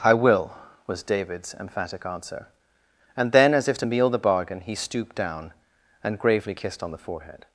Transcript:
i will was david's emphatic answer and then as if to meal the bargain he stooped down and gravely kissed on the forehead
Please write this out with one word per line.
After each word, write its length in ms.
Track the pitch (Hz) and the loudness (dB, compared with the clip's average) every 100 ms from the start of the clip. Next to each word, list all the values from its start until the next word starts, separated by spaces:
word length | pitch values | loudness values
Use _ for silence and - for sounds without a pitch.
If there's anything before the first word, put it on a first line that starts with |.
i 100 | 113 | 4
will 380 | 113 123 101 82 - - _ - | 6 6 4 0 -14 -20 _ -10
was 160 | 90 | -10
david's 520 | - 101 92 90 - - | -2 -4 -2 -10 -12 -14
emphatic 460 | 98 - 90 92 | -10 -8 -8 -8
answer 420 | 92 87 - - - _ _ _ _ _ _ - | -10 -10 -12 -14 -16 _ _ _ _ _ _ -2
and 140 | 120 | 4
then 220 | 131 139 | 6 6
as 140 | 147 131 | 4 0
if 120 | 123 | -2
to 80 | |
meal 260 | 120 120 127 | 0 2 2
the 80 | 120 | 2
bargain 440 | 104 92 90 92 | 2 2 -2 -10
he 120 | 87 | -8
stooped 400 | 104 - 123 107 | -8 -6 -6 -6
down 400 | - 92 80 82 _ _ _ _ _ | -6 -6 -6 -12 _ _ _ _ _
and 160 | 107 104 | -6 0
gravely 360 | 117 107 104 | 2 2 0
kissed 300 | 92 101 - | -8 -8 -8
on 100 | 87 | -10
the 60 | 80 | -10
forehead 460 | - 82 76 - _ | -10 -10 -12 -20 _